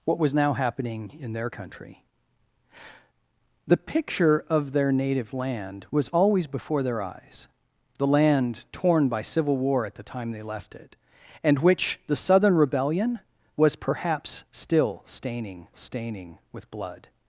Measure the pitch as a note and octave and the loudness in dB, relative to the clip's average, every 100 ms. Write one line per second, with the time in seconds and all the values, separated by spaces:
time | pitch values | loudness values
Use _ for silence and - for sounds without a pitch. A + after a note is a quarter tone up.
0 | - E3 D3+ D3 D3 B2+ B2+ - A#2+ A2+ | -2 0 2 4 2 2 -2 -2 -6 -6
1 | G#2 D#3+ B2+ A2+ A#2 - F#2 - - - | -10 -10 -8 -6 -6 -8 -14 -14 -18 -20
2 | _ _ _ _ _ _ _ - - - | _ _ _ _ _ _ _ -20 -20 -20
3 | _ _ _ _ _ _ - D#3+ - E4 | _ _ _ _ _ _ 0 0 2 -4
4 | - - E3 D3+ - D#3+ C#3 C#3+ C#3 C3+ | -4 2 4 4 2 -2 0 0 2 2
5 | C3+ C3+ A2+ C3 C3 A#2+ F#2+ G2 - D3 | 0 -2 -4 -6 -4 -6 -8 -12 -4 -2
6 | C3+ E3+ G3+ G3 D3 C3 - D3+ C3 A#2 | 0 2 4 2 -2 -8 -4 -2 0 -2
7 | F#2+ - - - - _ _ _ _ - | -6 -10 -18 -20 -20 _ _ _ _ -4
8 | C#3 C#3+ D3+ C#3+ B2 A#2 - - F3+ E3 | 2 4 6 4 0 -4 -14 -2 2 4
9 | C3+ A2+ - E3 D3 C3+ C3 C3+ G#2+ - | 2 0 -2 -2 0 0 0 0 -2 -8
10 | - B2+ A#2 A2 G#2+ G#2+ - - - - | -12 -8 -8 -8 -8 -10 -10 -20 -20 -20
11 | _ _ - - D#3 C#3+ E3+ F3+ - - | _ _ -20 0 2 6 4 4 0 -6
12 | - D3 - F#3+ G3+ E3+ C#3+ C3+ C#3+ E3 | -4 -2 4 6 6 4 4 2 0 0
13 | A#3+ A#3+ _ _ _ - D3+ - - D3 | -2 -4 _ _ _ 4 4 4 -4 -2
14 | F3 D3+ - - - - - D#3+ A#2+ F2+ | -2 -4 -4 -12 -12 -14 0 2 2 -2
15 | - - C3 A#2+ G#2+ F2+ E2 - - A#2+ | -10 -8 -6 -6 -8 -12 -16 -14 -10 -8
16 | A#2 G#2 F2 D#2+ _ G#2+ - G#2+ F#2 F2+ | -6 -8 -12 -16 _ -16 -12 -8 -8 -10
17 | - _ | -20 _